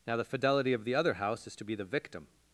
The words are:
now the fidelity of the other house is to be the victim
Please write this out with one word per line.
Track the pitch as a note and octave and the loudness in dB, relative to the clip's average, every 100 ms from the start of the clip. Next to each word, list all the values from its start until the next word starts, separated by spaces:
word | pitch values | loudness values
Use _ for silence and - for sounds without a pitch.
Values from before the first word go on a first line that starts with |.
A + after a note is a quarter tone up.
| - | -2
now | A#2 | -2
the | |
fidelity | A#2 C3 C3+ C#3 C3 | -2 0 4 4 4
of | B2 | 2
the | G#2+ C3 | 2 2
other | E3 | 2
house | G2+ G2+ A2+ - | 2 0 -2 -6
is | - | -12
to | |
be | G#2+ G#2+ | -6 -4
the | |
victim | F#2+ C#3 - E2+ C#2+ _ _ | -2 -4 -4 -14 -16 _ _